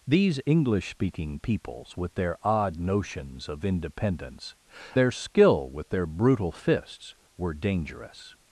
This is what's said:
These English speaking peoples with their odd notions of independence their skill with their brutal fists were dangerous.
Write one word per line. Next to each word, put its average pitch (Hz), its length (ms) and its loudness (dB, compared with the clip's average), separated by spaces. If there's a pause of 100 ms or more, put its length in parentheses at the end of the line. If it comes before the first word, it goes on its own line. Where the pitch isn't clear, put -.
These 165 400 4
English 131 420 4
speaking 78 500 -4
peoples - 560 -6
with 87 200 -4
their 87 260 0
odd 101 380 0
notions 82 680 -4
of 76 160 -8
independence 85 920 -4 (400)
their 127 160 4
skill 107 580 4
with 73 200 -10
their 92 160 0
brutal 101 440 2
fists - 640 -4 (220)
were 85 180 -4
dangerous. 76 840 -6 (160)